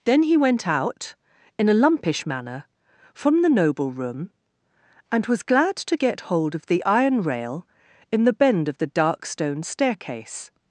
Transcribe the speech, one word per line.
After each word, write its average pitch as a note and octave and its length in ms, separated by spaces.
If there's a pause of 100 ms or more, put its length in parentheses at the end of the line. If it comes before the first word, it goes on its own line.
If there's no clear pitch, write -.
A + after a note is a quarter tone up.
Then C#4 180
he D#4+ 140
went B3+ 300
out, D#3 480 (420)
in G#3 120
a G#3+ 40
lumpish A#3+ 520
manner, B2+ 400 (480)
from D4+ 280
the F4 80
noble D#3 420
room, B2+ 400 (800)
and A#3 140
was A#3+ 180
glad D4+ 320
to - 220
get B3 240
hold D#3+ 340
of D#3+ 120
the F3 180
iron B3 360
rail B2+ 460 (440)
in A3 140
the B3 80
bend G#3 340
of G3+ 100
the D#3 100
dark D#3+ 380
stone D3 380
staircase. - 880 (180)